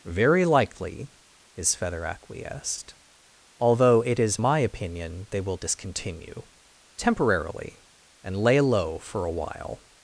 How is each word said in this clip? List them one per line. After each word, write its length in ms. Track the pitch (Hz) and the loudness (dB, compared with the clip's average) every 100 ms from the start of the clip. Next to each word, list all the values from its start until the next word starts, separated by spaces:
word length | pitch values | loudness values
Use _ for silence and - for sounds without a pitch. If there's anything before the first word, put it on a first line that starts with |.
"Very 400 | 85 85 123 180 | -6 2 4 4
likely," 640 | 175 143 110 - 90 - 139 _ _ _ _ | 4 4 2 -4 -10 -10 -14 _ _ _ _
his 240 | - 85 | -4 -2
feather 300 | - 90 85 | -2 -4 -4
acquiesced. 920 | 82 85 - - - 139 - - - - _ _ _ _ _ _ | -6 -8 -14 -14 -12 -10 -8 -10 -12 -20 _ _ _ _ _ _
"Although 440 | 120 120 127 113 | 2 6 6 6
it 180 | 120 123 | 4 2
is 200 | 110 101 | 2 2
my 220 | 117 151 | 2 2
opinion 680 | 117 - 95 85 82 85 98 | 0 -4 -8 -8 -10 -10 -6
they 120 | 101 | -6
will 160 | 95 92 | -4 -4
discontinue, 880 | 85 - 95 - - 82 - - - _ _ _ _ - | -6 -6 -6 -8 -8 -10 -14 -16 -18 _ _ _ _ -2
temporarily, 800 | 240 226 127 90 78 - - - _ _ _ _ | 0 2 2 2 -2 -8 -12 -16 _ _ _ _
and 120 | - | -8
lay 240 | 95 113 139 | 0 4 4
low 380 | 139 107 80 80 | 4 2 0 -6
for 260 | - 107 | -8 -4
a 60 | 87 | -4
while." 500 | 85 73 - - - _ _ | -4 -6 -8 -10 -12 _ _